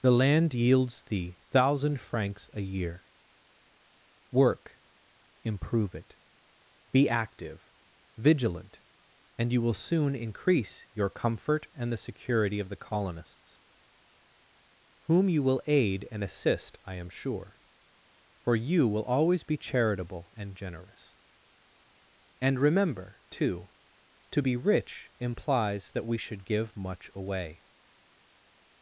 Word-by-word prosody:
The 130 - +8
land 140 +4 +5
yields 125 +1 +4
thee 90 -3 -4
thousand 140 +2 +3
francs 105 -4 -4
a 105 - -5
year: 95 -2 -5 1.3
work, - - +3 0.6
improve 105 -1 -1
it, - - -14 0.8
be 135 +2 +7
active, 115 -2 -4 0.5
vigilant, 115 - +2 0.6
and 120 +1 0
you 125 - +4
will 115 -1 +1
soon 145 - +1
increase 115 - -1
your 100 -2 0
comfort 135 +7 -1
and 120 -3 -3
the 115 - -4
security 105 -4 -1
of 100 -2 -5
the 100 - -10
colonists, 95 -6 -7 1.4
whom 180 +4 +4
you 155 -5 +3
will 130 -1 +3
aid 105 -10 +3
and 105 -2 -5
assist 100 - -2
I 95 - -10
am 90 -1 -9
sure, - - -7 0.8
for 120 - +1
you 135 +5 +3
will 105 0 0
always 155 +9 +3
be 155 -1 -3
charitable 95 -9 -1
and 100 -3 -10
generous; 90 -2 -13 1.3
and 135 0 +3
remember, 145 - +2
too, - - -2 0.6
to 145 - +2
be 130 -3 +2
rich 205 +13 0
implies 120 -4 -1
that - - -4
we 115 0 -1
should 105 -3 -8
give 110 +2 -2
much 95 -1 -8
away. 95 -4 -6
115 Hz, 120 wpm, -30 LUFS, 100-135 Hz, 1.4 s, The